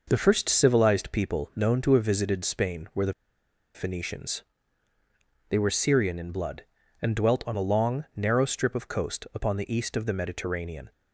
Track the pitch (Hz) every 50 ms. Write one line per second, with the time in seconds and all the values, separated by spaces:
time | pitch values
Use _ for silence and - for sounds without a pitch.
0 | _ - 127 117 - 196 220 - - - - - - 131 123 117 113 110 104 95
1 | - - - 110 98 - 87 78 71 - _ 104 104 110 120 127 127 139 135 123
2 | 107 110 101 98 104 98 98 92 92 - - - 104 92 87 80 80 - _ 95
3 | 98 95 92 _ _ _ _ _ _ _ _ _ _ _ _ - - 95 92 87
4 | 87 - - - - - - - _ _ _ _ _ _ _ _ _ _ _ _
5 | _ _ _ _ _ _ _ _ _ _ 104 107 104 101 - - - 147 143 131
6 | 107 92 85 85 85 87 85 95 85 78 71 80 - _ _ _ _ _ _ _
7 | - 117 110 107 107 113 123 131 - 127 110 101 95 95 104 107 113 120 123 143
8 | 156 _ _ 107 101 104 113 123 135 131 - - - 123 - 123 - _ - 110
9 | 82 - - - - - - - - 110 101 98 101 - 113 117 117 - - 117
10 | 110 113 98 92 90 90 87 - - 90 90 87 85 87 82 73 65 - _ _
11 | _ _